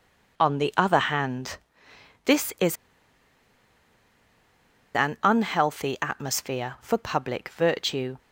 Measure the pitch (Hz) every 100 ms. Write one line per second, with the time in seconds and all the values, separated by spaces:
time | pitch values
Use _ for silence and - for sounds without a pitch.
0 | _ _ _ _ 156 143 147 - - 160
1 | - 147 135 127 127 - _ _ - -
2 | - _ - 294 - - 180 - _ _
3 | _ _ _ _ _ _ _ _ _ _
4 | _ _ _ _ _ _ _ _ _ -
5 | 143 - 190 226 208 175 151 - 139 127
6 | 147 - 143 - - 131 123 131 - 226
7 | - 147 131 123 - - 170 - - 139
8 | 127 131 _